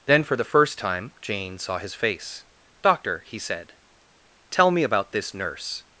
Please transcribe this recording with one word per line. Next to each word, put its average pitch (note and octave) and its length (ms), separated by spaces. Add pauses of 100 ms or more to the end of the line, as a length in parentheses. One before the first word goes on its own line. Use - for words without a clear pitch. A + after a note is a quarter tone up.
Then, D3 180
for C#3 120
the A#2+ 80
first D3 360
time, F#2+ 420
Jane F#2+ 380
saw F#2 180
his F#2 160
face. - 520 (360)
"Doctor," C3 460
he A2+ 100
said, F2 360 (760)
"tell F#3 220
me F3 100
about G#2+ 300
this G#2 240
nurse. - 480 (160)